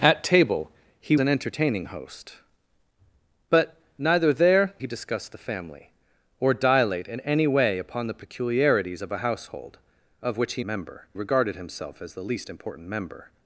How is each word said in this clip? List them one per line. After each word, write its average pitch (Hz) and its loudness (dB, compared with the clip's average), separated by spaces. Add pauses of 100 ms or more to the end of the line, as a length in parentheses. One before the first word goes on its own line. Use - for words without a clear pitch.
At 156 4
table 110 2 (280)
he - 0
an 135 2
entertaining 135 -2
host; - -14 (1120)
but - 4 (180)
neither 160 4
there 185 4
he 131 -6
discuss 117 -6
the - -16
family, 87 -8 (480)
or 131 2
dilate 120 2
in 113 -10
any 151 2
way 131 2
upon 117 -6
the 110 -8
peculiarities 120 0
of 95 -8
a 101 -6
household 104 -6 (440)
of 117 -4
which 120 -2
he 123 -6
member 101 -8
regarded 107 0
himself 82 -12
as 87 -12
the 95 -10
least 110 -6
important 82 -12
member. 98 -8 (140)